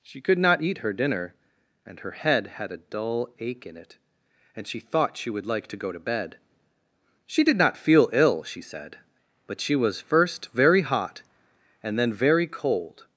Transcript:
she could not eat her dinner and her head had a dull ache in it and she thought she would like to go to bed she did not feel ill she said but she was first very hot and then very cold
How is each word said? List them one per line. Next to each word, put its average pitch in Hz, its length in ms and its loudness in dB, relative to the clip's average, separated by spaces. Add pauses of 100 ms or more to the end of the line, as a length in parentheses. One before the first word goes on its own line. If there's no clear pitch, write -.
she - 200 -18
could 185 160 4
not 175 240 4
eat 175 180 -4
her 107 140 -2
dinner 98 420 -4 (500)
and 92 140 -18
her 95 120 -10
head 123 440 -2
had 101 160 -10
a 80 60 -10
dull 113 520 -6 (100)
ache 123 260 -8
in 82 100 -14
it - 220 -20 (580)
and 104 120 -10
she 113 120 -10
thought - 380 -2
she - 120 -8
would 101 160 -6
like 110 220 -4
to 104 100 -12
go 98 140 -6
to 87 80 -12
bed 104 380 -6 (880)
she - 180 0
did 285 140 4
not 160 200 4
feel 156 340 6
ill 113 320 2
she - 180 -14
said 76 360 -14 (480)
but - 160 -8
she 143 140 0
was 113 260 0
first - 540 0
very 156 280 4
hot 127 400 -4 (600)
and 107 140 -4
then 120 160 0
very 151 340 2
cold 98 580 -4 (100)